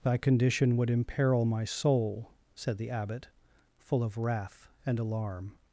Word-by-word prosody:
"Thy 125 -1 +3
condition 125 -1 +4
would 120 0 +2
imperil 120 +1 +2
my 110 -1 0
soul," 115 -3 0 0.2
said 120 -6 -4
the 115 - -6
abbot, 115 -1 -6 0.5
full 130 -4 0
of 110 -2 -5
wrath 115 -4 -4 0.2
and 125 -3 +1
alarm. 105 -4 -5
115 Hz, 145 wpm, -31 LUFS, 110-125 Hz, 0.5 s, condition